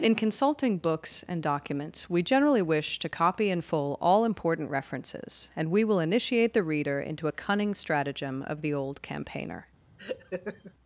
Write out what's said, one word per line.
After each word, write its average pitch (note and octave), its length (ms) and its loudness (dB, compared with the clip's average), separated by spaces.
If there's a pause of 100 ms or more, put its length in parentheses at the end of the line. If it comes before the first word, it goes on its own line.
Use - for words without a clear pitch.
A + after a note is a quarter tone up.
In A3+ 140 6
consulting A3 600 0
books D#3+ 500 -2
and E3 160 -4
documents D3 640 -4
we F3 140 2
generally C4+ 400 4
wish D#3 340 0
to - 120 -4
copy - 420 2
in F3 100 0
full C#3+ 400 -2
all G3+ 240 6
important E3 460 0
references, - 840 -6
and D#3+ 140 -2
we G3+ 140 4
will G#3+ 160 4
initiate A3+ 560 2
the G#3 80 4
reader D3 360 0
into D3+ 280 -4
a D3+ 60 0
cunning G#3 420 0
stratagem C#3 760 -2
of D3+ 140 -6
the D3+ 100 -2
old C#3 300 -4
campaigner. - 640 -8 (1200)